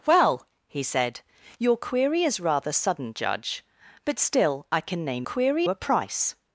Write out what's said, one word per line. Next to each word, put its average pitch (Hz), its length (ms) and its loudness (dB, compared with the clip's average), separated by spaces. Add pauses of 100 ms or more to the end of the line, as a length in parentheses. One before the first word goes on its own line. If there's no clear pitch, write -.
"Well," 277 400 4 (200)
he 143 140 -6
said, 127 400 -2 (380)
"your 240 180 2
query 277 460 0
is 285 160 0
rather 151 320 0
sudden, 147 420 -2
Judge, 101 500 -4 (400)
but 285 140 -4
still 151 540 0
I 165 100 2
can 170 240 -6
name 123 220 -4
query 269 480 0
a 190 60 -2
price. - 640 -4 (180)